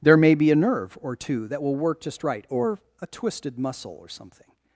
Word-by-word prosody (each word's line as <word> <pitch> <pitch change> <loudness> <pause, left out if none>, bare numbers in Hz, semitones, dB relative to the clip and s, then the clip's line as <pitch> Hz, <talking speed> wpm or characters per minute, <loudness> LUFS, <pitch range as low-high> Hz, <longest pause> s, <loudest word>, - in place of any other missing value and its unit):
"There 155 +1 +9
may 155 0 +8
be 155 +1 +4
a - - +6
nerve 245 +11 +1
or 130 -4 -7
two 120 -3 -5
that 145 +5 -6
will 140 -1 -1
work 160 +3 -2
just 150 -4 -9
right, 105 - -3
or 145 - -1 0.2
a 175 - -10
twisted 170 - -7
muscle, 130 0 -7
or - - -23
something. - - -17
150 Hz, 225 wpm, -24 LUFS, 130-160 Hz, 0.2 s, There